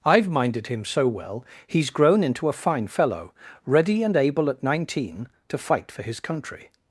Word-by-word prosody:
I've 210 Hz, 0 st, +6 dB
minded 125 Hz, -, -1 dB
him 115 Hz, -4 st, -5 dB
so 135 Hz, +5 st, +1 dB
well 115 Hz, +1 st, -6 dB, 0.2 s
he's 155 Hz, -6 st, 0 dB
grown 170 Hz, +7 st, +5 dB
into 150 Hz, +1 st, -1 dB
a -, -, 0 dB
fine 115 Hz, -5 st, -1 dB
fellow, -, -, -1 dB, 0.3 s
ready 165 Hz, -, +4 dB
and 215 Hz, -2 st, +2 dB
able 145 Hz, +2 st, +2 dB
at 135 Hz, -1 st, -6 dB
nineteen 135 Hz, -, -3 dB, 0.2 s
to -, -, -4 dB
fight -, -, -1 dB
for -, -, -11 dB
his 115 Hz, +2 st, -8 dB
country. 155 Hz, 0 st, -9 dB
140 Hz, 185 wpm, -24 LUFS, 120-160 Hz, 0.3 s, I've